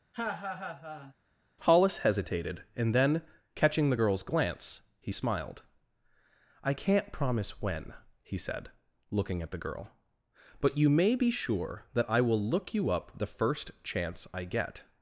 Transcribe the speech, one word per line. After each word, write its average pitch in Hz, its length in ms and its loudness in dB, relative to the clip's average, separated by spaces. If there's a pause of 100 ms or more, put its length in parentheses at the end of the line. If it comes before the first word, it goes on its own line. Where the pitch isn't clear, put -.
(1600)
Hollis 180 340 6
hesitated 87 640 0 (100)
and 113 200 0
then, 143 280 4 (320)
catching 151 360 2
the 123 80 2
girl's 104 260 2
glance, 123 600 -4 (180)
he 101 120 -6
smiled. 90 520 -4 (1000)
"I 139 120 0
can't 196 420 0
promise 120 480 -2
when," 85 320 -4 (300)
he 95 160 -6
said, - 320 -6 (400)
looking 95 320 -2
at 82 80 -10
the 85 120 -8
girl, - 280 -8 (680)
"but 143 180 2
you 147 100 6
may 180 260 4
be 247 140 2
sure - 540 -2 (100)
that 120 160 0
I 117 120 4
will 113 200 4
look 139 320 -2
you 196 160 0
up - 300 -2
the 104 80 0
first - 420 -2 (140)
chance - 500 -4
I 92 120 -6
get." 98 400 -6 (160)